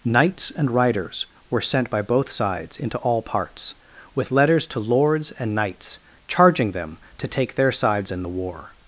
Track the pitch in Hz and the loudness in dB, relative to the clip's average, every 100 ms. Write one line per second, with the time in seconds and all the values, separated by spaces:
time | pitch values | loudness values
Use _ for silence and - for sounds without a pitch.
0 | 120 120 165 190 - - 139 120 123 104 | 2 2 2 0 -4 0 0 2 2 0
1 | 82 - - - _ 120 - 135 120 107 | -6 -8 -10 -12 _ -2 0 0 0 -4
2 | 101 123 139 - 104 87 85 - 113 - | 0 0 0 -2 -2 -4 -8 -8 -6 -4
3 | 127 117 - 107 90 - - - - - | -2 -2 -2 -4 -2 -2 -4 -4 -20 -20
4 | - 139 - 131 143 165 156 120 107 120 | -6 -6 0 2 4 4 0 -6 0 2
5 | 151 156 151 - 113 107 104 - - - | 4 0 -4 -6 -4 -2 -2 -4 -8 -8
6 | - - - - 180 160 110 90 80 80 | -16 -20 -6 6 6 6 -2 -2 -8 -12
7 | - - - - 127 - 135 - 117 104 | -18 -10 -6 -2 -2 0 0 2 0 0
8 | 98 92 90 92 92 85 - - | -2 -4 -4 -4 -6 -8 -16 -20